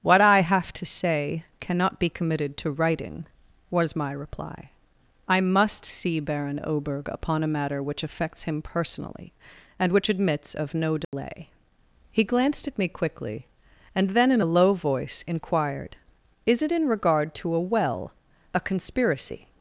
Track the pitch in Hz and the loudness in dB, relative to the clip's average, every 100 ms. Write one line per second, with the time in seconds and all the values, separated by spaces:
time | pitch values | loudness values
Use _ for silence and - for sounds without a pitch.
0 | 170 185 208 196 170 190 - - 175 - | 6 8 8 6 6 2 0 -8 -2 0
1 | 175 156 147 160 - _ - 175 185 - | 0 0 -2 -6 -10 _ -4 0 0 0
2 | 170 - 165 156 143 - 160 143 165 160 | -2 0 -2 0 -2 -4 -6 0 0 0
3 | - 76 - _ _ _ _ 175 165 156 | -4 -10 -14 _ _ _ _ 0 0 0
4 | 143 143 147 - 151 - - _ _ _ | -4 -6 -10 -10 -10 -12 -16 _ _ _
5 | _ _ - 185 185 190 208 - - - | _ _ 0 2 4 4 2 0 -4 -4
6 | 180 160 147 147 143 143 - 151 143 143 | -2 -2 -2 -4 -4 -4 -2 -4 -2 -6
7 | 143 - - 156 156 151 143 139 139 147 | -6 -8 -2 0 0 -2 -2 -4 -4 -4
8 | 156 - 160 - - 151 - 170 160 - | -8 -4 -4 -4 -4 -6 -4 -2 -2 -4
9 | - - - _ - - - _ 185 196 | -6 -12 -18 _ -20 -20 -20 _ 2 2
10 | - 190 196 151 - - 147 165 160 156 | 2 0 0 0 -4 -6 -4 -2 -2 -2
11 | 143 139 135 - 160 _ _ _ _ _ | -4 -8 -10 -14 -18 _ _ _ _ _
12 | _ - 220 240 269 294 - 233 180 - | _ 0 2 2 0 -2 -6 -4 -4 -2
13 | 156 - 117 113 - _ _ _ - 185 | -4 -4 -8 -8 -12 _ _ _ -6 -2
14 | 190 214 254 247 165 170 185 190 147 131 | 0 4 4 4 4 6 6 4 0 -2
15 | 127 - - 165 - 165 147 139 135 - | -4 -8 -4 -6 -2 -2 0 -4 -10 -16
16 | _ _ _ _ - 240 302 339 302 214 | _ _ _ _ 0 2 2 0 2 2
17 | 175 156 156 - 170 165 180 220 151 104 | 4 2 0 -4 -2 -2 0 0 0 -2
18 | 87 _ _ _ _ 180 - 190 - - | -8 _ _ _ _ -4 -2 -4 -2 0
19 | 233 135 - - - _ | 0 0 -4 -8 -16 _